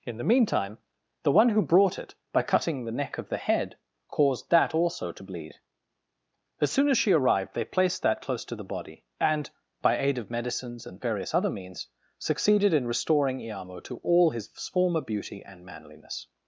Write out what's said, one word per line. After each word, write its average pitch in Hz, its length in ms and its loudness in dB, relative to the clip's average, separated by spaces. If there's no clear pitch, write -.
In 113 140 -6
the 120 60 -4
meantime, 139 560 2
the 147 80 4
one 214 180 6
who 208 120 4
brought 185 380 4
it, - 160 -12
by 123 80 4
cutting 135 440 0
the 113 60 -2
neck 120 280 -4
of 107 100 -10
the 107 80 -2
head, 143 380 0
caused 139 420 0
that 160 240 4
also 165 380 0
to 101 120 -12
bleed. 87 360 -8
As 147 120 2
soon 285 180 2
as 277 80 4
she - 140 2
arrived, 123 420 2
they 117 100 -2
placed 180 380 0
that 110 200 2
close 123 240 -4
to - 100 -6
the 104 80 -8
body, 90 400 -8
and, 156 300 0
by 117 160 2
aid 135 200 0
of 107 140 -8
medicines 120 540 -6
and - 140 -12
various 104 340 -4
other 185 180 0
means, 95 360 -8
succeeded 196 560 2
in 127 140 2
restoring 135 540 0
Iamo 92 420 -8
to 123 140 -8
all 170 340 2
his 117 180 -4
former 175 540 -2
beauty 104 420 -6
and 90 220 -16
manliness. 78 640 -14